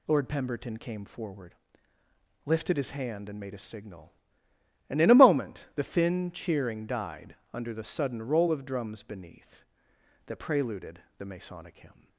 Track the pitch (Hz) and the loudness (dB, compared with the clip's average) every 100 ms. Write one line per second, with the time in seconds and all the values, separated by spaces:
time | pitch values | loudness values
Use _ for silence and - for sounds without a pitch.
0 | - 151 123 147 131 120 123 110 - 107 | 2 0 2 -4 -2 -4 -6 -8 -8 -10
1 | 98 - 107 98 87 _ _ _ _ _ | -10 -8 -8 -8 -16 _ _ _ _ _
2 | _ _ _ _ - 160 - 151 131 143 | _ _ _ _ -2 0 2 0 -2 -4
3 | 127 104 104 104 101 98 - 110 107 85 | -6 -6 -8 -8 -8 -10 -10 -12 -12 -16
4 | 78 _ _ _ _ _ _ _ _ 147 | -18 _ _ _ _ _ _ _ _ 2
5 | 170 247 254 147 90 - - - 139 180 | 8 12 12 10 0 -12 -8 -6 0 2
6 | 170 180 180 - - 151 123 110 110 120 | 2 0 -4 -6 -2 0 0 -4 -4 -4
7 | 95 78 85 - _ 123 120 110 107 - | -4 -8 -14 -20 _ -8 -6 -6 -6 -2
8 | 139 117 113 156 170 147 131 131 110 107 | -2 -2 0 2 4 0 -2 -4 -4 -8
9 | - 98 87 - _ - _ _ _ _ | -10 -12 -12 -18 _ -20 _ _ _ _
10 | _ _ - 113 - 147 123 101 85 85 | _ _ -14 -12 -2 -2 0 -4 -10 -16
11 | _ _ 98 92 - 87 85 - 82 - | _ _ -10 -10 -12 -14 -16 -20 -20 -20
12 | _ | _